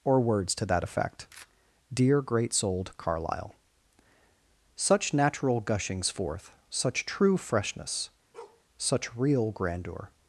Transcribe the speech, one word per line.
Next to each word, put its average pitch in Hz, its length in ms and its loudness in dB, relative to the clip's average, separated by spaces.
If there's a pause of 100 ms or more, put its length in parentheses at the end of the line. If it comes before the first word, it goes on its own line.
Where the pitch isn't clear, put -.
Or 131 160 6
words 110 360 2
to 110 100 -2
that 90 180 2
effect. - 440 -4 (640)
Dear, 131 280 4
great 117 320 0
souled 92 440 0
Carlyle. - 560 -2 (1200)
Such - 360 2
natural 143 480 2
gushings 98 480 -2
forth; 87 440 -6 (180)
such - 340 -2
true 196 320 2
freshness; - 720 -4 (680)
such - 380 -2
real 123 360 2
grandeur. 87 600 -6 (180)